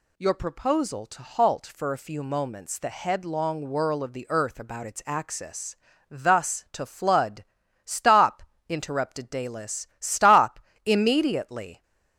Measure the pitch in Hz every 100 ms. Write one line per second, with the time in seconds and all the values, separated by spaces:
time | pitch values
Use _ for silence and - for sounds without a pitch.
0 | _ _ 190 185 175 - 254 311 277 104
1 | 110 - 127 - 226 117 - - 147 135
2 | - 151 135 143 135 101 87 - 131 -
3 | 180 190 180 156 160 160 139 143 156 147
4 | 131 127 - 160 135 - 117 117 117 -
5 | - 147 156 - 80 - - - _ _
6 | _ 139 147 185 - - _ - 139 -
7 | 185 180 113 104 _ _ _ _ - -
8 | 233 214 143 - - _ - 160 - 143
9 | 127 - 120 135 123 113 107 - - _
10 | - - 202 202 113 - _ _ - 208
11 | 220 277 320 156 - 120 95 82 _ _
12 | _